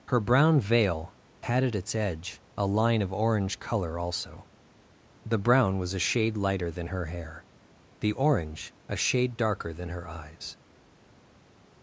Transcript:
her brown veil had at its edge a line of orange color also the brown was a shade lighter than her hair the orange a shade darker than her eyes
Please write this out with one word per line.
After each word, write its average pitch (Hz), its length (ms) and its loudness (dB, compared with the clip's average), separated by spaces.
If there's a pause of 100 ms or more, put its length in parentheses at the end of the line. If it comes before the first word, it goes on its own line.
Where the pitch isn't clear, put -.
her 127 120 2
brown 139 400 6
veil 98 560 2 (280)
had 123 200 2
at 120 120 0
its 92 180 -4
edge 92 480 -4 (160)
a 104 80 0
line 110 380 2
of 92 100 -2
orange 104 460 0
color 87 400 -2
also 87 480 -6 (800)
the 110 120 0
brown 104 400 4
was 90 160 -2
a 95 60 -2
shade 110 360 0
lighter 98 360 0
than 82 160 -6
her 90 180 -4
hair 80 400 -8 (540)
the 107 140 0
orange 87 600 -2 (160)
a 98 80 -2
shade 123 400 0
darker 107 360 -2
than 87 160 -6
her 85 180 -6
eyes 80 500 -12 (1300)